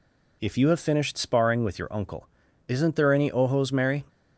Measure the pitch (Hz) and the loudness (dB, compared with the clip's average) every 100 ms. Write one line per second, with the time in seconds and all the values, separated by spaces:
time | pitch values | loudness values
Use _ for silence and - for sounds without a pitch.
0 | _ _ _ _ 104 - 139 170 - 147 | _ _ _ _ -4 2 2 2 2 0
1 | 143 - - 120 113 117 113 - 82 107 | -2 -6 0 2 2 2 -2 -4 -8 -6
2 | 98 - - _ _ _ - 127 165 160 | -6 -10 -14 _ _ _ -6 -2 0 2
3 | 143 139 143 123 127 139 135 135 131 143 | 2 4 2 0 0 0 0 0 0 -2
4 | - _ _ | -8 _ _